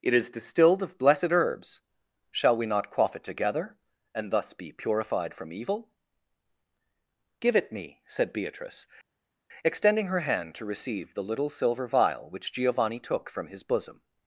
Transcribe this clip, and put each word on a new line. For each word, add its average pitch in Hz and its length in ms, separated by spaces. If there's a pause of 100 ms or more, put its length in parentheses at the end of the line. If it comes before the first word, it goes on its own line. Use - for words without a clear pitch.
It 123 140
is 117 160
distilled 170 500
of - 160
blessed 151 340
herbs. 151 500 (500)
Shall 120 260
we 117 80
not 104 240
quaff - 260
it 98 80
together, 104 540 (380)
and 107 160
thus 104 220
be 85 180
purified 107 640
from 82 180
evil?" 196 380 (1500)
"Give 233 160
it 170 160
me!" 87 340
said 107 260
Beatrice, - 540 (800)
extending 208 420
her 180 140
hand 92 340
to 113 100
receive 101 500
the 101 80
little 117 260
silver 123 360
vial 82 440
which - 240
Giovanni 120 460
took - 300
from 87 180
his 92 160
bosom. 101 400 (240)